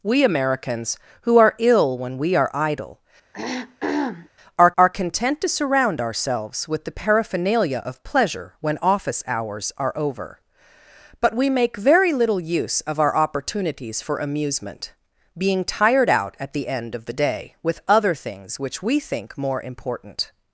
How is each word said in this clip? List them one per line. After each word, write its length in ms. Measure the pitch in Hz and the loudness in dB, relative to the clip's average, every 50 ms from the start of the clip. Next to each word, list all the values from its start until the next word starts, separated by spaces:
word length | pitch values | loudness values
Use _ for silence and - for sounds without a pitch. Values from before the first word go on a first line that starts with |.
| - | 0
We 200 | 196 240 277 285 | 2 2 4 4
Americans, 720 | 233 170 139 131 131 131 - - 135 120 113 117 - - - _ - - _ | 4 4 2 2 2 0 -2 -2 -6 -4 -4 -4 -6 -8 -8 _ -20 -20 _
who 160 | _ 233 233 | _ 6 8
are 180 | 233 220 214 - - | 8 8 6 4 2
ill 360 | 226 240 240 214 160 135 127 | 4 4 6 6 4 2 0
when 220 | 123 127 127 131 | -2 -6 -8 -4
we 160 | 127 147 175 185 | -4 -2 0 2
are 160 | 151 135 - - | 2 2 2 0
idle, 460 | 139 156 156 151 139 101 64 - _ _ _ _ - _ _ _ 202 220 254 254 254 247 - _ _ - 294 - 294 285 247 180 170 170 - _ _ - - _ | -2 -2 -2 -2 -4 -8 -12 -14 _ _ _ _ -20 _ _ _ -10 -8 -6 -6 -8 -10 -12 _ _ -4 -2 -2 -2 -2 -4 -6 -10 -16 -20 _ _ -20 -12 _
are 140 | - 175 175 - | 4 4 4 6
are 140 | - 185 180 | 4 4 4
content 500 | - - 180 175 - - 233 254 294 - | 4 -2 -6 -4 -4 -2 -2 -2 -2 -2
to 80 | - 349 | -4 -4
surround 520 | - - 302 262 269 269 262 220 165 131 | -2 -2 -2 0 2 2 2 0 -2 -2
ourselves 680 | 120 117 113 - - 139 123 113 107 104 - - - | -6 -6 -6 -6 -4 -2 -2 -4 -4 -8 -10 -10 -6
with 180 | - 156 151 _ | -6 -6 -6 _
the 60 | 160 | -10
paraphernalia 920 | - - - 208 214 220 214 - - 175 175 190 226 233 202 143 131 117 - | -12 -6 0 2 2 2 2 -2 -4 -2 0 0 2 2 0 0 -2 -4 -6
of 180 | 127 127 _ | -8 -12 _
pleasure 520 | _ - - 277 233 160 - 92 87 92 _ _ | _ -2 2 2 2 2 -2 -8 -12 -14 _ _
when 180 | - 151 156 156 | -4 -4 -4 0
office 460 | 165 180 196 196 - 143 117 - - | 2 0 0 2 -2 -6 -6 -6 -6
hours 460 | - 123 113 113 107 101 107 104 - - | -4 -4 -4 -4 -6 -8 -8 -8 -10 -6
are 160 | - 139 131 - | -4 -4 -4 -2
over; 440 | - 151 147 123 117 90 - - _ _ _ _ _ _ _ - _ - - - - - - - _ | -2 -4 -4 -4 -6 -10 -12 -12 _ _ _ _ _ _ _ -20 _ -20 -20 -20 -20 -20 -20 -4 _
but 140 | - 240 220 | 0 2 2
we 160 | 233 269 277 | 2 0 2
make 260 | 262 247 240 240 - | 2 2 2 0 0
very 360 | 214 196 262 320 370 392 359 | 0 4 6 6 6 6 4
little 260 | 311 254 233 220 208 185 | 2 2 2 2 0 -2
use 440 | 165 160 170 160 117 101 - - | -2 0 0 0 0 0 -4 -4
of 180 | - 151 151 151 | -4 -4 0 2
our 160 | 151 143 - | 2 2 4
opportunities 840 | 147 156 - - 143 - - - 208 190 170 - - 131 113 110 - | 2 0 2 0 -6 -6 -4 -4 -2 -2 -4 -4 -6 -10 -8 -8 -8
for 200 | - - 147 - | -4 -4 -4 -2
amusement, 760 | 147 143 143 151 151 143 139 - 104 101 - - - - _ _ _ _ _ _ _ _ _ | -2 -2 -2 -2 -2 -2 -4 -4 -6 -8 -10 -12 -16 -16 _ _ _ _ _ _ _ _ _
being 280 | 165 185 196 190 185 180 | -2 0 0 2 0 -2
tired 440 | - - - 208 226 254 269 240 180 | -4 0 2 2 4 4 4 4 4
out 280 | 135 110 101 98 - - | 4 2 2 -4 -8 -10
at 140 | 139 135 | -10 -6
the 160 | - 147 127 - | -4 -4 -2 -2
end 260 | 135 120 117 117 110 | -4 -4 -4 -6 -8
of 120 | 117 113 | -8 -8
the 60 | - | -8
day 440 | 120 139 147 135 113 98 - 127 _ _ - | -2 -2 0 0 0 -4 -8 -14 _ _ -4
with 160 | 160 165 - _ - | -4 -4 -2 _ 4
other 260 | 202 220 208 196 160 | 4 4 4 2 -2
things 460 | - - 117 98 98 98 92 - - | -2 -6 -10 -10 -10 -12 -14 -8 -8
which 200 | 139 131 - - | -6 -6 -6 -6
we 200 | 180 220 277 294 | -4 -2 -2 -2
think 360 | - - - 117 98 - - | -2 -4 -6 -6 -6 -10 -8
more 240 | - 139 135 131 123 | -6 -4 -2 -4 -4
important. 680 | - 127 123 - - 131 120 - - 104 - - - - _ _ _ _ | -6 -8 -12 -8 -8 -8 -8 -8 -10 -12 -8 -8 -8 -8 _ _ _ _